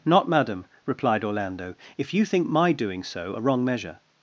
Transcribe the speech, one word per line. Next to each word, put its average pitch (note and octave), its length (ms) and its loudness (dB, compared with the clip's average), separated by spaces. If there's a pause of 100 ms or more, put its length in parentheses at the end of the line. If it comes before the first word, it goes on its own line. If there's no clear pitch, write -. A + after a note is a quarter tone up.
'Not, F3+ 240 4
Madam,' A#2+ 380 0 (220)
replied A#2 360 0
Orlando, F#2+ 520 -4 (200)
'if - 160 -4
you G3+ 140 4
think F3+ 240 0
my E3 220 4
doing G2+ 320 -2
so F2+ 320 -8
a A2+ 60 -8
wrong B2+ 240 2
measure.' G2+ 340 -4 (240)